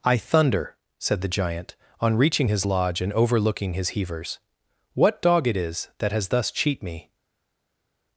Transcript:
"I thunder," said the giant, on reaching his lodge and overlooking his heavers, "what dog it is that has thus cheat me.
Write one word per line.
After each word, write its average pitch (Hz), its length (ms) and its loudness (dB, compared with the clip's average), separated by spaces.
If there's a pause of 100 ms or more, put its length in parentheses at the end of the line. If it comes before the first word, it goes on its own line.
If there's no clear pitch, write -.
"I 127 140 2
thunder," 123 580 2 (220)
said 95 240 -2
the 95 60 -2
giant, 87 480 -4 (240)
on 110 180 2
reaching 135 320 2
his 101 180 0
lodge 92 380 0
and 95 120 -2
overlooking 110 600 0
his 90 160 -4
heavers, 87 500 -6 (540)
"what 185 280 2
dog 175 260 2
it 104 100 0
is 85 320 -4 (100)
that 104 120 0
has 101 180 -2
thus - 240 0
cheat - 320 -2
me. 82 260 -10 (1080)